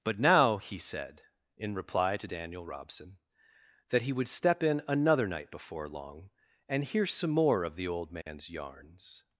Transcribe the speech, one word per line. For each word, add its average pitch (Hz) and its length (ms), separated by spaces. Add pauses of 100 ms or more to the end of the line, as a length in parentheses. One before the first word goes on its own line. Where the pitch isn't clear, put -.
But 104 160
now 135 380
he 98 240
said, 71 440 (340)
in 104 180
reply 95 420
to 101 100
Daniel 85 420
Robson, 76 520 (720)
that 123 120
he 131 100
would 127 160
step 170 360
in 147 240
another 143 400
night 78 220
before 76 380
long 73 420 (380)
and 139 160
hear 214 220
some - 240
more 147 340
of 80 120
the 92 100
old 85 260
man's 78 380
yarns. 73 760 (140)